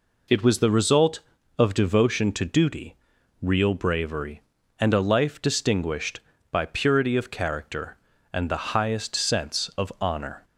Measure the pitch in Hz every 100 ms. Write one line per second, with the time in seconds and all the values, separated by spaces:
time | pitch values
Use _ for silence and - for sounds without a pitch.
0 | _ _ _ 120 120 110 117 110 107 143
1 | 160 160 _ _ _ - 113 101 98 107
2 | 120 - 104 - 87 156 160 - - _
3 | _ _ _ _ 92 95 101 92 92 82
4 | 80 78 73 76 _ _ _ _ 110 104
5 | 98 110 147 - 143 - - 98 82 76
6 | - - _ _ _ 90 80 - 143 139
7 | 127 123 117 - 85 76 - 78 - -
8 | _ _ _ 92 87 80 - 110 110 110
9 | - - - 107 76 - - - 95 -
10 | 92 78 67 - _